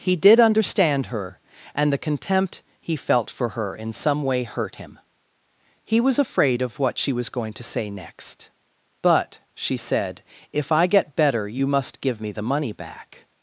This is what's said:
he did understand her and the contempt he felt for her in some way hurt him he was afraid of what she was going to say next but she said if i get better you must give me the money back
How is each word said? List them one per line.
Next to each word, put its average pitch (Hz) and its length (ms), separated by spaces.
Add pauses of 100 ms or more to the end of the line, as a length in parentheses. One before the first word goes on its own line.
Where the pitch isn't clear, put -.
he 180 120
did 202 240
understand 196 680
her 98 320 (360)
and 147 180
the 143 60
contempt 190 640 (180)
he 165 140
felt 127 340
for 123 200
her 104 260
in 110 180
some 147 300
way 131 180
hurt 113 360
him 80 220 (840)
he 226 160
was 254 160
afraid 135 460
of 123 160
what 131 180
she - 160
was 120 160
going 110 240
to 117 100
say 107 280
next - 580 (540)
but 156 380 (120)
she - 220
said 104 480 (300)
if 147 180
i 165 160
get 185 300
better 120 320
you 135 180
must 139 320
give 120 220
me 107 100
the 104 100
money 131 300
back - 540 (180)